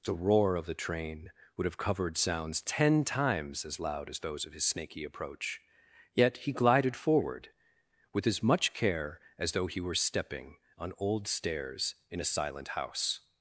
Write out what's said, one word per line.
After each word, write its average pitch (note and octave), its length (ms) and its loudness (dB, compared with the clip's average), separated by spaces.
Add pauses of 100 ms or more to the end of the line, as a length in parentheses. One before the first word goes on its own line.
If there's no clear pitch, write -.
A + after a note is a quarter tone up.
The G#2 100 -2
roar F#2+ 420 4
of E2+ 100 -2
the E2+ 80 -4
train D#2+ 580 -6 (260)
would F2+ 80 -2
have F2 120 -2
covered F#2 400 0
sounds D#2+ 440 -2
ten D3+ 420 4
times F2 640 -2
as D2+ 140 -8
loud D2 300 -4
as - 120 -10
those D2+ 240 -6
of D2+ 80 -14
his D2+ 120 -4
snaky D#2 380 -4
approach, D2 580 -8 (540)
yet B2 240 6
he C#3 140 -4
glided B2+ 420 6
forward E2+ 540 2 (640)
with G2+ 120 0
as G#2+ 180 2
much B2+ 300 4
care D#2+ 460 0 (180)
as E2+ 140 -2
though F#2 160 0
he F2+ 140 -4
were F2 140 -2
stepping C#2+ 600 -4 (220)
on F2 220 -6
old G2+ 280 -2
stairs C#2 680 -4 (160)
in F2 100 -6
a D2+ 40 -4
silent C#2+ 440 -4
house. - 520 -6 (200)